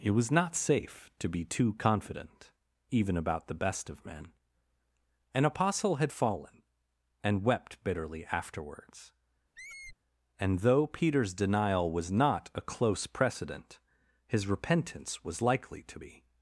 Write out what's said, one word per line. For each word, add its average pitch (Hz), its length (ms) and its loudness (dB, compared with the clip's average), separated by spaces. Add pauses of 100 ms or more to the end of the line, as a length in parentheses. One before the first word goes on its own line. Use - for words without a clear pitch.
It 104 80 2
was 117 200 2
not 170 240 2
safe - 640 -2
to 101 100 -2
be 87 160 -2
too 113 300 2
confident, - 760 -2 (380)
even 101 260 2
about 82 320 -2
the - 60 -8
best 92 340 -2
of 76 160 -14
men; 76 300 -16 (960)
an 135 140 4
apostle 185 520 2
had 147 140 2
fallen, - 520 -2 (600)
and 104 220 2
wept - 400 0
bitterly 80 420 -4
afterwards; - 840 -8 (1300)
and 95 200 2
though 127 280 4
Peter's 139 460 0
denial 98 580 2
was 82 180 -2
not 107 460 2
a - 60 -4
close - 440 -2
precedent, - 760 -4 (480)
his 101 180 0
repentance - 760 -2
was 85 160 -6
likely 117 420 -2
to - 160 -16
be. - 260 -18 (180)